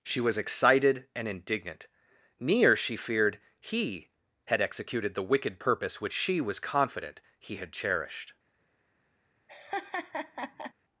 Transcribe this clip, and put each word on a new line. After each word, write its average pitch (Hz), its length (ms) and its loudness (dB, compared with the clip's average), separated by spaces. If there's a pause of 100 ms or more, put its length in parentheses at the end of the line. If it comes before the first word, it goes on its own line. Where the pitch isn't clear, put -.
She - 160 -4
was 117 180 2
excited 131 680 4 (100)
and 117 120 -4
indignant; 92 600 -6 (520)
near 151 360 6
she - 200 -4
feared 107 440 0 (200)
he 151 500 -4 (360)
had 107 160 0
executed 104 520 -4
the 98 100 -4
wicked 107 360 0
purpose - 420 -2
which 101 120 -4
she 185 280 0
was 104 180 -4
confident 110 640 -2 (180)
he - 180 -10
had 92 140 -10
cherished. - 640 -4 (2750)